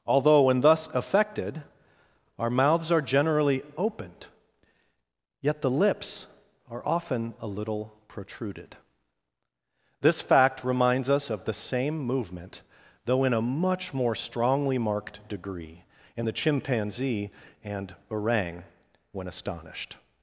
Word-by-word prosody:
Although 145 +1 +6
when 130 -1 +4
thus 160 +2 +6
affected, 195 +4 0 0.8
our 115 - 0
mouths 155 +7 +3
are 165 -2 +5
generally 140 0 +2
opened, 180 - -5 1.1
yet 150 +1 -1
the 135 -4 +1
lips 130 - 0 0.4
are 120 +1 -8
often 125 -9 -2
a 115 - -8
little 105 +1 -5
protruded. 100 0 -11 1.2
This - - +4
fact 130 0 +5
reminds 125 +1 +2
us 140 -1 +2
of 105 -4 -5
the 110 - -2
same 130 +8 -2
movement, 110 - -5 0.4
though 130 +2 +2
in 130 -2 +3
a 115 - +2
much 180 +8 -1
more 125 -4 0
strongly 130 +4 0
marked 105 -2 -4
degree, 85 -4 -10 0.3
in 115 0 -3
the 110 - -1
chimpanzee 120 -6 -1 0.3
and 100 -2 -7
orang 105 -6 -1 0.5
when 95 -2 -8
astonished. 85 -2 -8
125 Hz, 120 wpm, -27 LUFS, 105-140 Hz, 1.2 s, Although